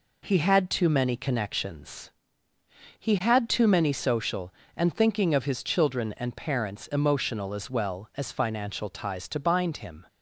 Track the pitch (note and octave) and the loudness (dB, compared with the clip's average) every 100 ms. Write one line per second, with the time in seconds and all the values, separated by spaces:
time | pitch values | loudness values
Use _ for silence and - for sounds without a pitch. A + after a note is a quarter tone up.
0 | _ _ - F#3+ E3+ G3 F#3 - E3+ D3 | _ _ 0 2 4 4 2 2 4 4
1 | B2+ A#2+ - A#2+ G#2 - G2 D#2 D2 - | 2 0 0 0 -2 -4 -6 -10 -14 -16
2 | - _ _ _ _ _ _ _ - _ | -18 _ _ _ _ _ _ _ -20 _
3 | - G3 G3+ B3+ A#3 - A3+ F3+ D#3 C#3 | 0 0 4 2 2 2 6 6 4 2
4 | C3+ A#2 - G#2 F#2 _ _ - E3+ - | 0 0 0 -6 -8 _ _ 0 0 4
5 | A3+ - F3+ D3 C#3 B2+ - - D3+ B2 | 2 4 2 2 0 -4 -2 2 2 2
6 | A2 - B2 - - C3+ G#2 G2+ - C#3+ | -4 -4 -6 -4 -4 -2 -2 -6 -4 0
7 | D3 C#3 - A2 G2 G2+ - B2 G2+ F#2 | 2 0 -2 -4 -4 -6 -4 -2 -2 -4
8 | G#2+ - C#3 - A#2 A2 G#2 - G#2+ - | -10 -8 -8 -2 -2 -2 -6 -6 -8 -6
9 | G#2 F#2 - D3+ C#3+ F3+ F3+ - F#2 D#2+ | -6 -6 -6 -4 0 0 0 -4 -10 -14
10 | - _ | -20 _